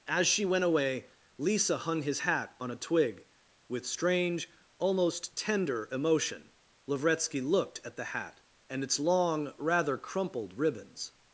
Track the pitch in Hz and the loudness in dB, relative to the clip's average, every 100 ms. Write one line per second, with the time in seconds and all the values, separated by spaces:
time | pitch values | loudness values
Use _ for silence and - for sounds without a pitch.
0 | - 165 170 - 190 185 180 156 139 127 | 0 2 4 4 2 4 4 4 4 0
1 | - - _ - 160 214 - 139 165 160 | -6 -20 _ -2 0 2 2 0 0 0
2 | 143 135 180 156 113 - 123 120 - 165 | 0 0 0 0 -2 -8 -8 -8 0 2
3 | 131 95 - _ _ _ _ 123 - - | 2 -2 -18 _ _ _ _ -6 -6 -2
4 | 175 180 175 170 - - _ _ 185 190 | 0 2 0 -2 -6 -16 _ _ -2 2
5 | 175 165 - - - 214 170 120 107 131 | 0 0 -10 -6 -2 0 0 -2 -4 -2
6 | 160 156 - 85 - _ _ _ - 139 | 2 2 0 -6 -16 _ _ _ -6 0
7 | 160 160 - 139 131 185 123 - 120 - | 2 2 -2 -4 2 0 0 -8 -12 -10
8 | 120 123 90 - _ _ _ 131 135 - | -6 -6 -8 -14 _ _ _ -6 -4 -2
9 | 151 185 175 156 143 - 151 175 147 131 | 2 2 2 0 -4 -4 0 2 2 -2
10 | - 190 190 123 98 92 156 110 - - | -4 -4 -2 -4 -8 -2 -2 -2 -14 -14
11 | - _ _ | -14 _ _